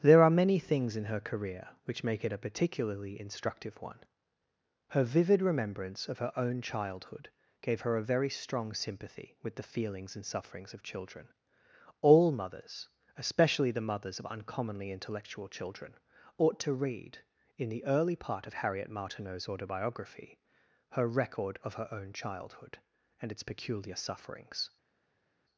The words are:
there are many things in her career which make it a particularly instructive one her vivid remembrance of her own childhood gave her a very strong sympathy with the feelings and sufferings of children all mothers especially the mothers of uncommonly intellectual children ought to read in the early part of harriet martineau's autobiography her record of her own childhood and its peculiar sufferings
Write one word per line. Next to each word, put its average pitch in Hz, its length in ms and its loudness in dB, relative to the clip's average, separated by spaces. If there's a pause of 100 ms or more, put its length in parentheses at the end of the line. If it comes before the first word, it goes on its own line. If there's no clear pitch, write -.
there 156 200 12
are 160 80 10
many 185 260 6
things 127 400 0
in 107 80 -4
her 107 140 -2
career 101 500 -4 (160)
which - 180 -6
make 113 220 0
it 107 80 0
a 101 40 -4
particularly 104 800 -2
instructive - 640 -6
one - 160 -12 (880)
her 139 140 4
vivid 170 400 6
remembrance 104 680 -2
of 135 80 -6
her 120 180 -2
own 123 280 0
childhood 98 680 -6 (320)
gave 117 200 0
her 117 140 2
a 110 80 0
very 127 260 2
strong 113 440 -4
sympathy - 680 -8
with 110 140 -6
the - 120 -10
feelings 98 460 -4
and 101 100 -10
sufferings - 480 -8
of 104 80 -14
children - 460 -10 (760)
all 160 300 10
mothers - 580 -8 (260)
especially 143 540 2
the 113 180 -2
mothers 101 300 -4
of - 80 -10
uncommonly 107 640 -6
intellectual 101 580 -8
children - 460 -10 (460)
ought 165 220 4
to 147 120 -2
read 127 460 -6 (400)
in 120 100 -2
the 110 160 -6
early 160 300 2
part 98 320 -6
of - 60 -14
harriet 98 360 -4
martineau's 95 580 -8
autobiography 98 920 -6 (540)
her 123 140 2
record 113 560 -2
of - 120 -6
her 110 160 -6
own 98 200 -8
childhood - 680 -10 (420)
and 113 100 -6
its - 120 -10
peculiar 101 520 -6
sufferings - 760 -8 (880)